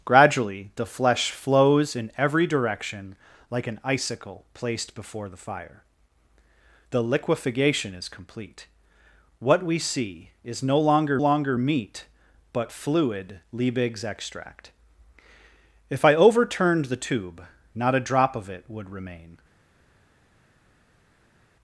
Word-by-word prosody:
Gradually, 125 -8 +5
the 120 - -5
flesh 125 -1 +1
flows 140 +2 +3
in 115 -2 -7
every 150 +5 +2
direction 105 - -4 0.3
like 120 0 -5
an 110 -4 -8
icicle 125 -7 -4
placed 115 -2 -6
before 105 -1 -12
the 90 - -20
fire. - - -13 1.1
The 125 - 0
liquefaction 140 - 0
is 90 0 -10
complete. 95 +3 -17 0.7
What 150 +9 +3
we 165 -1 -1
see 100 - -5
is 120 +2 -9
no 140 +3 +3
longer 150 -3 +3
longer 145 -2 +1
meat, 125 -5 -3 0.5
but - - -4
fluid 105 - -3
Liebig's 120 -2 -2
extract. - - -11 1.2
If 135 +2 -4
I 150 -1 +9
overturned 185 - +4
the 125 -1 -4
tube, 95 -9 -6 0.3
not 125 +3 0
a 130 - +3
drop 130 0 +1
of 100 -4 -10
it 90 -2 -14
would 110 -4 -13
remain. 85 -4 -16
125 Hz, 115 wpm, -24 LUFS, 105-145 Hz, 1.2 s, I